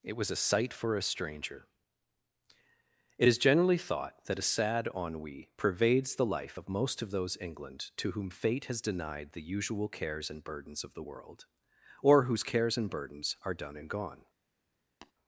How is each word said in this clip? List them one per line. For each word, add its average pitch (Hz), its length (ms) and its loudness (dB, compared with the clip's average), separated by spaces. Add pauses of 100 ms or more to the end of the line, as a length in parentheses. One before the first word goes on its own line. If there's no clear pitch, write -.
It 110 140 -4
was 107 140 0
a 90 40 0
sight 113 380 2
for 113 240 0
a 98 40 0
stranger! 76 640 -6 (1500)
It 123 100 10
is 117 100 8
generally 170 420 6
thought - 480 -6
that 95 120 -2
a - 100 0
sad 113 460 0
ennui 80 600 -6
pervades 117 580 4
the 127 120 2
life 76 300 -4
of 87 140 -10
most 101 320 0
of 101 100 -4
those 92 300 -2
England 71 560 -10
to 101 140 -2
whom 98 180 -4
fate 117 380 -2
has 120 160 -4
denied 78 500 -4
the 85 80 -10
usual 101 480 -4
cares 78 400 -6
and 78 160 -10
burdens 76 400 -8
of 71 80 -14
the 80 100 -10
world, 71 460 -14 (560)
or 143 220 10
whose 120 180 2
cares 117 340 2
and 110 140 -2
burdens 73 540 -6
are 95 100 -2
done 73 220 -8
and 78 120 -12
gone. 85 360 -6 (1040)